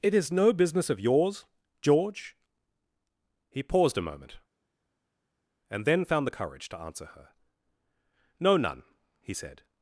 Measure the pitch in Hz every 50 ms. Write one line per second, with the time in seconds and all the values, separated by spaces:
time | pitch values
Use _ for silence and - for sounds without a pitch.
0 | - 202 190 208 160 - 170 185 196 226 220 170 180 170 156 180 165 - 127 95
1 | 101 117 127 147 170 196 202 - - _ _ _ _ _ _ _ - 143 143 156
2 | 185 208 202 - - - _ _ _ _ _ _ _ _ _ _ _ _ _ _
3 | _ _ _ _ _ _ _ _ _ _ _ 135 139 - 175 185 175 139 - 98
4 | 87 80 73 71 65 - - - _ _ _ _ _ _ _ _ _ _ _ _
5 | _ _ _ _ _ _ _ _ _ _ _ _ _ _ 104 104 107 139 160 185
6 | 180 - 165 151 143 123 - - 101 78 69 - - - - 82 82 80 78 -
7 | - - - 69 69 _ _ _ _ _ _ _ _ _ _ _ _ _ _ _
8 | _ _ _ _ _ _ _ _ 170 190 196 175 123 82 67 64 _ _ _ _
9 | _ _ _ _ _ - 95 - - 71 65 - _ _ _ _